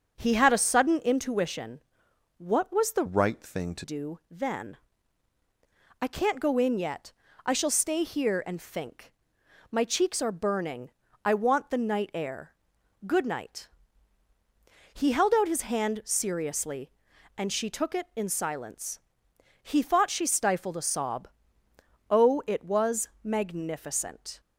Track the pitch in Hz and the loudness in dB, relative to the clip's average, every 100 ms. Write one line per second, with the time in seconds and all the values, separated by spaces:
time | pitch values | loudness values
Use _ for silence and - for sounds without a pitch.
0 | _ - 233 226 269 233 - 247 262 320 | _ -4 0 6 6 6 4 4 4 2
1 | 240 254 262 214 170 - 113 131 _ _ | 2 0 0 -2 -2 -4 -10 -12 _ _
2 | _ _ _ _ 175 240 381 381 440 - | _ _ _ _ 0 0 2 0 0 0
3 | 233 101 107 117 - 92 87 85 - 147 | 2 4 4 0 -8 -6 -4 -6 -8 -6
4 | 147 170 _ 175 269 143 104 - _ _ | -6 -10 _ -6 -4 -4 -10 -16 _ _
5 | _ _ _ _ _ _ _ _ _ _ | _ _ _ _ _ _ _ _ _ _
6 | 254 - 403 269 302 247 254 226 165 139 | -8 0 -2 0 0 2 2 0 -4 -6
7 | - _ _ - - 262 302 - - 311 | -14 _ _ -8 -2 0 0 0 0 -2
8 | 339 294 254 185 - 175 - 180 135 - | -2 0 0 0 -4 -10 -8 -8 -8 -14
9 | - _ _ _ _ - - 226 240 - | -20 _ _ _ _ -20 -6 -2 0 2
10 | 359 - 240 175 202 196 165 123 123 _ | 2 2 -4 -2 0 0 -2 -6 -12 _
11 | _ _ 208 214 233 277 - 254 220 208 | _ _ 2 4 4 2 2 -2 0 0
12 | 208 165 143 131 156 _ _ _ _ _ | -2 -4 -6 -8 -14 _ _ _ _ _
13 | 190 349 254 143 - - - _ _ _ | 0 0 0 -6 -8 -18 -20 _ _ _
14 | _ _ _ _ _ _ _ - - - | _ _ _ _ _ _ _ -20 -20 0
15 | 285 247 403 453 381 330 214 226 214 214 | 2 4 4 4 4 0 -2 0 0 -2
16 | - - 202 175 151 - 156 139 139 _ | -2 -2 -2 -2 -2 -4 -6 -8 -10 _
17 | _ _ - - 196 - 220 - 311 359 | _ _ -20 -6 -4 -2 -4 -4 -4 -4
18 | - - 208 - 165 151 113 - - - | -6 -6 -4 -2 -4 -6 -10 -10 -12 -12
19 | _ _ _ _ _ _ - 294 - 349 | _ _ _ _ _ _ 0 0 4 2
20 | 403 - 339 - 208 185 190 165 - 156 | 2 0 -2 0 2 0 -4 -6 -4 -2
21 | 135 120 - _ _ _ _ _ _ _ | -2 -4 -10 _ _ _ _ _ _ _
22 | _ 214 233 277 - 196 170 202 226 226 | _ 6 6 4 -2 -6 -2 0 0 -2
23 | - _ 214 214 196 170 160 151 151 - | -6 _ -4 -2 -2 -6 -6 -8 -6 -6
24 | 90 71 - - _ | -6 -10 -16 -16 _